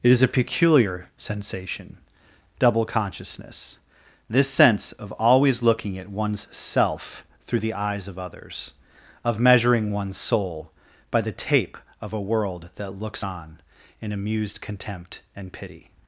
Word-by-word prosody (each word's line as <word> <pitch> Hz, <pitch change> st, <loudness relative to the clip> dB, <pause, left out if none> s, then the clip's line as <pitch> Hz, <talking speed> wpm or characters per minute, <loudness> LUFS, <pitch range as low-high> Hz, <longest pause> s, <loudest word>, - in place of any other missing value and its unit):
It 120 Hz, -, +6 dB
is 125 Hz, 0 st, +7 dB
a -, -, +8 dB
peculiar 125 Hz, -, +3 dB
sensation, 100 Hz, -3 st, -5 dB, 0.6 s
double 115 Hz, -2 st, +4 dB
consciousness, 105 Hz, -4 st, -4 dB, 0.5 s
this 135 Hz, +4 st, +4 dB
sense 120 Hz, -5 st, +5 dB
of 100 Hz, -, -12 dB
always 125 Hz, +2 st, +4 dB
looking 110 Hz, -5 st, +1 dB
at 95 Hz, -, -12 dB
one's 105 Hz, 0 st, -3 dB
self -, -, 0 dB, 0.2 s
through 120 Hz, -, 0 dB
the 110 Hz, 0 st, -3 dB
eyes 100 Hz, -1 st, -3 dB
of 95 Hz, -2 st, -11 dB
others, 90 Hz, -2 st, -8 dB, 0.5 s
of 120 Hz, -2 st, -1 dB
measuring 120 Hz, -3 st, +5 dB
one's 100 Hz, -2 st, -3 dB
soul 90 Hz, -10 st, -1 dB, 0.4 s
by -, -, +3 dB
the -, -, -4 dB
tape -, -, 0 dB, 0.2 s
of -, -, -8 dB
a 110 Hz, -, -2 dB
world 100 Hz, -5 st, -3 dB
that 100 Hz, -1 st, -8 dB
looks 110 Hz, 0 st, -3 dB
on 85 Hz, -6 st, -6 dB, 0.4 s
in 105 Hz, -1 st, -6 dB
amused 105 Hz, +1 st, -3 dB
contempt 100 Hz, -3 st, -9 dB
and 95 Hz, -2 st, -11 dB
pity. -, -, -14 dB
105 Hz, 140 wpm, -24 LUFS, 95-115 Hz, 0.6 s, a